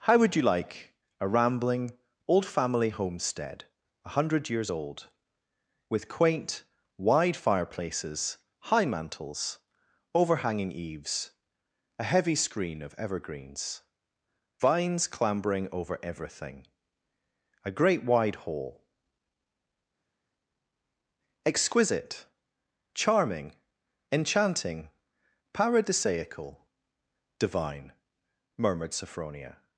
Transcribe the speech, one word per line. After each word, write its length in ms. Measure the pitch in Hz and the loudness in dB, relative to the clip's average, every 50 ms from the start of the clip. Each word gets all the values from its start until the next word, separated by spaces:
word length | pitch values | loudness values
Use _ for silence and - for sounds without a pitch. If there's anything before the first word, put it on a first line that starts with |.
| - | 6
How 120 | - 233 | 8 8
would 180 | 233 226 202 - | 8 8 6 4
you 60 | 165 | 4
like 540 | 131 110 90 90 - - - - - - _ _ _ _ _ _ | 4 6 4 4 0 -4 -12 -20 -20 -20 _ _ _ _ _ _
a 80 | 98 | -2
rambling, 640 | 98 104 120 120 123 127 120 120 123 123 123 123 120 113 _ _ _ _ _ _ | 2 4 4 4 4 2 0 0 0 0 -2 -4 -6 -8 _ _ _ _ _ _
old 160 | - 170 196 190 | 2 2 2 2
family 460 | - - 147 131 123 123 120 113 110 | 2 0 0 2 2 2 2 2 0
homestead, 760 | 104 - 98 90 87 87 - - - - 73 67 - - - _ _ _ _ _ _ _ _ | 0 -2 -4 -4 -4 -6 -6 -8 -6 -8 -8 -10 -10 -14 -16 _ _ _ _ _ _ _ _
a 60 | - | -4
hundred 400 | - 139 156 160 160 156 - - | -2 -2 0 2 0 -2 0 -2
years 220 | 117 113 110 98 | -2 -2 -2 -2
old, 400 | 87 80 76 71 71 - - - _ _ _ _ _ _ _ _ _ _ _ _ _ _ _ _ | -4 -6 -6 -8 -12 -14 -18 -20 _ _ _ _ _ _ _ _ _ _ _ _ _ _ _ _
with 180 | 113 107 - | -4 -4 -4
quaint, 560 | - - - 165 165 165 151 113 - - - _ _ _ _ _ _ _ | -6 2 4 4 4 4 0 -4 -8 -8 -10 _ _ _ _ _ _ _
wide 380 | - 95 104 127 156 175 180 165 | 0 4 4 6 6 4 2 0
fireplaces, 1000 | - - 117 101 92 87 - - - 87 82 - - - 78 76 76 - - - _ _ _ _ _ | 0 2 2 2 2 0 -2 -4 -8 -8 -6 -6 -6 -6 -6 -6 -6 -6 -8 -8 _ _ _ _ _
high 260 | - - 226 233 196 | -2 0 2 2 2
mantels, 720 | 139 101 80 80 78 - - 78 71 76 - - - - _ _ _ _ _ _ _ _ _ _ _ - | 0 -2 -4 -6 -8 -10 -10 -10 -10 -8 -8 -8 -8 -10 _ _ _ _ _ _ _ _ _ _ _ 2
overhanging 560 | 170 180 165 165 131 - 117 107 104 98 92 | 2 4 4 2 0 2 -2 -2 0 -2 -4
eaves, 600 | 82 82 85 80 78 76 73 - - - - - _ _ _ _ _ _ _ _ _ _ _ _ _ - | -4 -6 -8 -8 -10 -10 -8 -8 -6 -6 -8 -10 _ _ _ _ _ _ _ _ _ _ _ _ _ -6
a 60 | 117 | -2
heavy 300 | 107 143 185 170 175 156 | 2 2 2 4 2 0
screen 460 | - - - - 107 95 85 80 76 | 0 -2 -4 -4 -4 -4 -4 -6 -8
of 140 | 73 73 - | -10 -12 -8
evergreens, 840 | - 110 98 95 87 - - 78 71 65 67 71 - - - - - _ _ _ _ _ _ _ _ _ _ _ _ _ _ _ _ | -8 -6 -4 -4 -6 -6 -8 -12 -12 -12 -14 -12 -10 -10 -10 -12 -14 _ _ _ _ _ _ _ _ _ _ _ _ _ _ _ _
vines 440 | - 131 156 175 175 180 175 170 - - | 2 4 4 4 0 -2 -2 -2 -4 -4
clambering 580 | - - 120 107 104 104 98 107 98 95 98 - - | -2 0 0 0 0 0 0 0 0 0 -2 -4 -4
over 260 | 90 87 - 87 - | -6 -4 -4 -6 -6
everything, 680 | - 87 82 - 78 76 - - 76 67 69 69 - _ _ _ _ _ _ _ _ _ _ _ _ _ _ _ _ _ _ _ _ | -6 -8 -8 -8 -10 -12 -10 -12 -12 -12 -12 -16 -20 _ _ _ _ _ _ _ _ _ _ _ _ _ _ _ _ _ _ _ _
a 60 | 101 | -8
great 340 | 98 - 151 190 180 - - | 0 2 4 4 4 2 2
wide 420 | 123 123 117 110 107 98 - - | 4 4 4 4 2 0 -4 -8
hall" 380 | 87 78 73 67 64 - _ _ _ _ _ _ _ _ _ _ _ _ _ _ _ _ _ _ _ _ _ _ _ _ _ _ _ _ _ _ _ _ _ _ _ _ _ _ _ _ _ _ _ _ _ _ _ _ _ _ _ _ _ _ | -6 -6 -6 -6 -8 -12 _ _ _ _ _ _ _ _ _ _ _ _ _ _ _ _ _ _ _ _ _ _ _ _ _ _ _ _ _ _ _ _ _ _ _ _ _ _ _ _ _ _ _ _ _ _ _ _ _ _ _ _ _ _
"Exquisite 840 | 160 - - - - - 233 220 - 110 82 - - - - - _ _ _ _ _ _ _ _ _ _ _ _ _ _ | 0 0 0 -2 2 4 4 4 4 2 -2 -2 -8 -16 -16 -16 _ _ _ _ _ _ _ _ _ _ _ _ _ _
charming 640 | - - 208 226 214 170 113 90 78 71 80 - _ _ _ _ _ _ _ _ _ _ _ | 0 2 2 4 4 2 0 -2 -6 -8 -12 -16 _ _ _ _ _ _ _ _ _ _ _
enchanting 800 | 139 151 160 - - 208 214 196 170 - - 92 82 80 78 78 _ _ _ _ _ _ _ _ _ _ _ _ - | -2 0 0 2 2 2 2 2 0 -2 -4 -4 -6 -6 -10 -16 _ _ _ _ _ _ _ _ _ _ _ _ 0
paradisaical 1120 | - 202 233 240 233 220 - 185 - - 104 90 82 80 - - - 78 69 69 _ _ _ _ _ _ _ _ _ _ _ _ _ _ _ _ _ | 0 2 4 4 2 2 2 -2 0 0 0 0 0 -4 -6 -10 -12 -12 -12 -14 _ _ _ _ _ _ _ _ _ _ _ _ _ _ _ _ _
divine!" 520 | 113 98 - 90 80 76 71 71 - - _ _ _ _ _ _ _ _ _ _ _ _ _ | -2 0 0 -2 -2 -2 -6 -8 -14 -18 _ _ _ _ _ _ _ _ _ _ _ _ _
murmured 360 | - 117 104 90 82 82 80 - | 0 0 2 2 0 -4 -6 -6
Sophronia 640 | - 95 - - 87 80 76 73 71 67 62 - _ _ _ _ | -8 -10 -10 -10 -10 -10 -8 -10 -12 -14 -16 -18 _ _ _ _